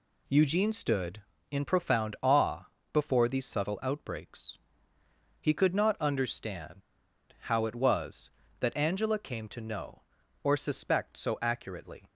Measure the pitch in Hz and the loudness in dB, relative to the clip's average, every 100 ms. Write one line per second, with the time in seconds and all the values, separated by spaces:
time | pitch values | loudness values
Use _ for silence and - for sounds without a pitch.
0 | _ _ _ 139 147 165 214 214 - 101 | _ _ _ 4 4 2 0 -2 0 0
1 | 87 95 _ _ _ - 143 180 - 117 | 0 -8 _ _ _ -6 0 0 2 0
2 | 110 - 131 143 92 76 - _ _ 151 | 0 -2 4 4 4 -2 -14 _ _ -2
3 | - 123 120 131 - 104 101 104 127 147 | 2 2 4 2 -2 -2 -2 -2 -4 -4
4 | - 85 87 - - - _ _ _ _ | -6 -8 -8 -14 -14 -16 _ _ _ _
5 | _ _ _ _ - 147 185 190 214 208 | _ _ _ _ -2 2 2 2 0 0
6 | 147 139 127 - 110 90 78 87 _ _ | -2 0 -2 -2 -6 -8 -10 -16 _ _
7 | _ _ _ - - 113 113 117 131 95 | _ _ _ -16 -2 0 0 2 2 2
8 | 76 - - _ _ _ 120 139 151 185 | -2 -12 -20 _ _ _ -2 0 -2 0
9 | 214 208 - 113 107 - 110 104 73 - | -2 -2 -4 -8 -6 -8 -6 -6 -6 -14
10 | _ _ _ _ 139 143 - - - 147 | _ _ _ _ 0 0 0 -4 0 0
11 | - - 123 113 120 120 - 87 - 80 | 0 -6 -4 -2 -2 -4 -6 -10 -10 -16
12 | - | -14